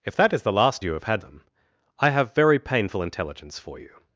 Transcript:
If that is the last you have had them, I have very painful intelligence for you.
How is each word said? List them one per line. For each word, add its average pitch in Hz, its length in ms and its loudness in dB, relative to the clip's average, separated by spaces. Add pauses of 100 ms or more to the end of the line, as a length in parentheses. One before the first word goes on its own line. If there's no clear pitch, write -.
If - 120 -8
that 202 180 4
is 139 80 -2
the 104 120 0
last 113 300 2
you 85 120 -4
have 78 100 -8
had 110 180 -2
them, 71 200 -20 (580)
I 143 120 4
have 139 240 0
very 151 240 4
painful 107 420 -2
intelligence 76 560 -8
for 71 220 -14
you. - 220 -20 (140)